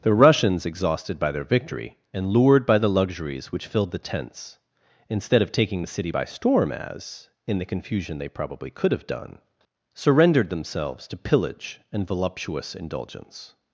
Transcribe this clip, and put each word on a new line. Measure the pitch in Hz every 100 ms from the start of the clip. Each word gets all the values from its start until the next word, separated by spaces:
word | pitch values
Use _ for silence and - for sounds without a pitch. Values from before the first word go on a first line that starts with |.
The | 113
Russians, | 104 143 147 107 90
exhausted | 87 85 90 78 - 87
by | 76
their | 71
victory, | 71 127 131 60 57 _ _
and | 98 95
lured | 110 131 139
by | 123 107
the | 107
luxuries | 95 92 85 76 67 -
which | - -
filled | 110 98
the | 85
tents, | - 85 60 - - - _ _ _ _ _
instead | 107 - 120
of | 95
taking | - 110 92
the | 85
city | - 85
by | 78
storm, | - - 240 262 82
as, | 64 - - - - _ _ -
in | 98
the |
confusion | 90 92 - 107 85 76
they | 71
probably | - 71 69 67
could | - -
have | - -
done, | 62 - - _ _ _ _ _
surrendered | - 151 139 175 147 87
themselves | 87 78 85 71 65 -
to | -
pillage | - 139 73 - - - _
and | 107 95
voluptuous | 92 92 - - 73 -
indulgence. | - 80 73 58 - - - - _ _